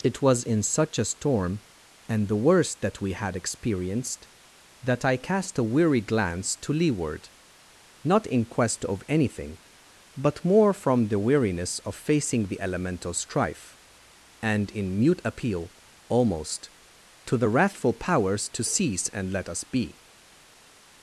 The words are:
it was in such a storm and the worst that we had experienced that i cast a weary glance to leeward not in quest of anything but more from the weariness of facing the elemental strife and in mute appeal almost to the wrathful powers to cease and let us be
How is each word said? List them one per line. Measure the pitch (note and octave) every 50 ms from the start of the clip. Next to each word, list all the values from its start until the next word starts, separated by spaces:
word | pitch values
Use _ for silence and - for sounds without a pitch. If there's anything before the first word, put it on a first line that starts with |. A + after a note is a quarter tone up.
| -
it | C3 - -
was | C#3+ C3+ B2+ A#2+ A#2+
in | A#2+ A2+ G#2+ G#2
such | - - - D#3 - -
a | - A2
storm | - - - - D3 C3 G#2 F#2 F2 G2 G#2+ - - - - - - - - - -
and | A2+ G#2+ G#2
the | G2 G#2+
worst | G#2 A2+ D3+ F#3 F3+ D3 - - -
that | - G2 - -
we | G2+ G2 F2+
had | - G#2 F#2+ F2+
experienced | F#2 - - - - - A#2+ G2+ F#2 F2+ F#2 G2 A#2+ C3 - - - - - - - - - - - - - - - -
that | B2+ B2 A#2+ -
i | C3+ C3
cast | B2+ - - F#3 G3 F#3 - -
a | - A#2+
weary | A2 A#2 D3+ F3 D#3+ C#3+ A#2+
glance | G#2 - A#2 A2 G#2 F2 E2+ F#2 G2+ - -
to | - - - D3
leeward | D#3 F3 E3 A#2+ F#2 E2 D#2 D#2 - - - - - - - - - - - - - - - - - -
not | C#3+ F#3+ - -
in | - B2+ B2 A2
quest | - - - B2 A2 - - -
of | - G2 F#2+ -
anything | - C#3+ D#3+ C#3+ G#2 - - D2 D2 D#2 - - - - - - - - - - - -
but | C3+ C3+ D3 - - -
more | E3+ G3 A3 G#3+ G3+ F#3+
from | - - C#3+ B2+ B2 A2+ G#2
the | A2 G2+
weariness | G2+ A#2 C#3+ D3 B2+ G2 F2+ E2+ F2+ - - -
of | - G#2+ -
facing | - - - D3+ D3 - - - A#2 G#2
the | F#2 G2+ -
elemental | G2 F#2+ F2+ F2+ F#2 F#2 F2+ F2+ - F2+ F2
strife | - - - - D3 A#2 E2 D#2 - - - - - - - - - - - - - - - - -
and | - A2 G#2+ G#2 G2+ G2
in | - G#2+ G2 F#2 F#2 G2+
mute | A#2 D#3+ F3+ - -
appeal | A#2 - - - B2 F#2+ E2+ E2 F2+ - - - - - - - -
almost | A#2 A#2+ B2+ A2 F2+ D#2 D2+ - - - - - - - - - - - - - - - -
to | - C3
the | A#2+ B2 G#2+
wrathful | G#2+ C3+ F#3 G3 - - - E3+ D#3
powers | - - - F3 C#3 G2+ F#2+ G2+ G#2+ - -
to | - - A#2
cease | - - - F#3+ C#3 F#2+ F2+ - -
and | - G#2 F#2+ F#2
let | F#2+ F#2+ F2+
us | - E2+ - -
be | - - C3 G#2 E2 - - - - - - - - - - - - - - - - - - - - - -